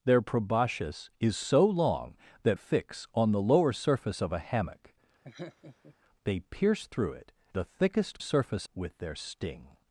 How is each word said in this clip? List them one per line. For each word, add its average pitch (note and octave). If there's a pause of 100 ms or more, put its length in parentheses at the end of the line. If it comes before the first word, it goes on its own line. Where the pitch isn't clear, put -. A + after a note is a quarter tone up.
Their B2+
proboscis A2
is A2+
so D3
long E3 (280)
that, G2+
fix -
on A2+
the G2+
lower C#3
surface -
of E2+
a F2
hammock, - (1300)
they F#2+
pierce -
through E2+
it - (220)
the F2+
thickest -
surface -
with F2+
their D#2+
sting. - (160)